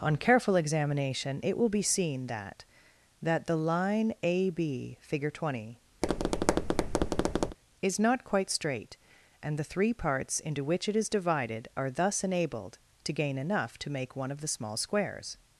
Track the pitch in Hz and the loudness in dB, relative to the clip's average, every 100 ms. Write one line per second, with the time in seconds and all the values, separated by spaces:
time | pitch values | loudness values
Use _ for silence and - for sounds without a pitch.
0 | 151 147 - 247 - 185 151 156 147 143 | 2 2 6 6 6 2 4 0 2 0
1 | 135 127 139 135 175 - 233 208 180 - | 0 -2 -4 -2 -2 2 2 2 2 2
2 | 170 131 127 113 98 - - - - _ | 0 -2 -6 -6 -8 -16 -20 -20 -20 _
3 | _ _ 160 165 - 165 160 170 190 214 | _ _ 0 0 0 0 2 0 0 2
4 | 220 - 175 180 190 165 160 123 120 123 | 0 0 0 2 0 0 -2 -2 -8 -12
5 | - 151 147 - 160 127 107 120 _ _ | -6 -2 -2 -2 -4 -4 -8 -16 _ _
6 | - - - - - - - - - - | -2 0 0 2 2 2 2 0 2 2
7 | - - - - - - _ _ 196 190 | 2 2 0 0 -2 -6 _ _ -2 2
8 | 226 254 - 196 190 - 156 123 - - | 2 2 2 0 2 -2 -2 -4 -8 -18
9 | - - _ _ 147 151 147 175 214 233 | -20 -20 _ _ -4 -4 -4 0 2 2
10 | 165 135 139 - 156 143 139 180 - 214 | 0 0 -2 -4 -4 -4 0 0 2 0
11 | 208 208 175 151 117 113 120 - 135 131 | 2 0 2 0 0 -6 -6 -4 -4 2
12 | 185 - 190 180 165 117 92 - _ _ | 0 2 0 0 0 -2 -10 -16 _ _
13 | - 156 147 135 143 202 113 - - 139 | -6 -2 -2 -2 -2 -2 -2 -6 -6 -6
14 | 131 135 131 143 151 - 107 110 - 208 | -6 -6 -6 -6 -6 -6 -4 -4 -2 0
15 | 160 - - - _ | -2 -6 -12 -16 _